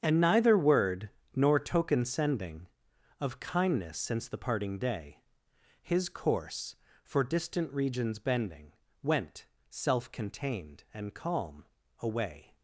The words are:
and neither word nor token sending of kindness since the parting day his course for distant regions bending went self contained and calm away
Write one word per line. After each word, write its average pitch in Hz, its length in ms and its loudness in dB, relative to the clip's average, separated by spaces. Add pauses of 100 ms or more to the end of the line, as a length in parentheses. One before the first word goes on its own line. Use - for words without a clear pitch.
and 160 160 4
neither 214 380 6
word 104 540 4 (240)
nor 143 240 6
token 147 460 2
sending 95 600 -2 (540)
of 131 200 -4
kindness 143 600 -2
since - 280 -2
the - 100 -8
parting 98 420 -2
day 95 420 -6 (580)
his 180 300 -2
course - 680 -4 (280)
for 139 200 -2
distant 165 480 -2
regions 127 460 -2
bending 92 560 -4 (300)
went 139 440 -2 (200)
self - 420 -2
contained 101 840 -8
and 104 200 -8
calm 87 520 -6 (340)
away 98 640 -4